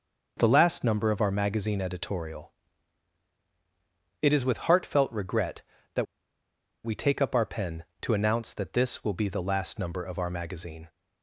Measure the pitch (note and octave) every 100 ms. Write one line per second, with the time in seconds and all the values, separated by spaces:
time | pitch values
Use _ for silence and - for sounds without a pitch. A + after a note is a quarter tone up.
0 | _ _ _ - A2 C3+ E3+ - A#2+ G#2+
1 | G#2+ G#2 G2+ G2 G#2 G#2 G2+ G2+ F#2 F2
2 | - F#2+ D#2+ D#2 - _ _ _ _ _
3 | _ _ _ _ _ _ _ _ _ _
4 | _ _ D3 C#3+ B2 A#2 - F3+ - D3
5 | C3+ A2+ F#2+ A2+ F2 - _ _ _ -
6 | A2+ _ _ _ _ _ _ _ A2+ A2
7 | C#3+ C#3 C3 B2 A2+ - F2+ E2 - _
8 | - G#2 G#2+ A#2 A2 - F#2+ B2 B2+ -
9 | A2+ F#2 G#2 F#2+ F2+ G2 F#2 - F2 F2
10 | E2+ F2+ F2 F2 E2+ E2+ E2+ D#2+ E2+ _
11 | _ _